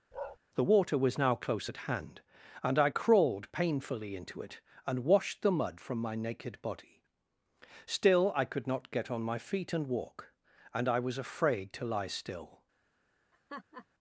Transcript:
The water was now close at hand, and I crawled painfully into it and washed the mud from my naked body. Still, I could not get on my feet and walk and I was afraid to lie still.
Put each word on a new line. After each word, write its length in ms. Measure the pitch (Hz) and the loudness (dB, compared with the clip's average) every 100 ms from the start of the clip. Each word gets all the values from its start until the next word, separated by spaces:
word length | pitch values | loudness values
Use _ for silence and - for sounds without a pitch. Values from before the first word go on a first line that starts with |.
| _ - - - _ | _ -10 -10 -12 _
The 100 | - | -2
water 340 | 131 208 180 143 | 4 4 4 2
was 180 | 127 131 | 2 2
now 180 | 135 | 2
close 360 | 120 - 107 - | 2 0 -2 -4
at 200 | - - | -8 -4
hand, 340 | 117 80 - _ - - - | -4 -4 -16 _ -20 -20 -6
and 160 | 131 135 | 0 2
I 120 | 147 | 2
crawled 640 | - - 220 147 101 - | 2 4 6 6 0 -6
painfully 640 | - 175 143 - 117 104 95 | -2 0 0 -2 -6 -6 -8
into 240 | 87 - | -8 -10
it 220 | - - _ - - | -10 -12 _ -10 -4
and 180 | 127 | -2
washed 380 | 127 190 - - | 4 4 4 0
the 100 | 208 | 2
mud 280 | 170 101 87 | 2 0 -4
from 180 | - 120 | -4 -2
my 180 | 113 110 | -2 -2
naked 440 | 113 117 127 101 | -4 -4 -8 -6
body. 400 | 113 98 - _ _ _ _ _ _ _ - - - | -6 -6 -12 _ _ _ _ _ _ _ -20 -20 -8
Still, 460 | - 202 180 190 | 4 6 6 4
I 120 | 147 131 | 2 -2
could 200 | 147 123 | -2 -2
not 240 | 131 - | -4 -2
get 200 | 123 - | -4 -2
on 120 | 117 | -2
my 160 | 113 117 | -2 -4
feet 360 | - 196 175 | -2 -4 -2
and 160 | 170 139 | -4 -2
walk 440 | 123 - - - _ _ _ - | -4 -4 -14 -20 _ _ _ -8
and 160 | 117 123 | -2 0
I 100 | 123 | 0
was 160 | 123 123 | 0 -4
afraid 560 | 127 - 156 110 98 | -8 0 2 2 -4
to 120 | - 120 | -6 -2
lie 220 | 107 95 | -2 -4
still. 540 | - - 90 - - _ _ _ _ _ _ _ _ _ 285 - 254 _ _ | -6 -8 -8 -10 -18 _ _ _ _ _ _ _ _ _ -16 -14 -20 _ _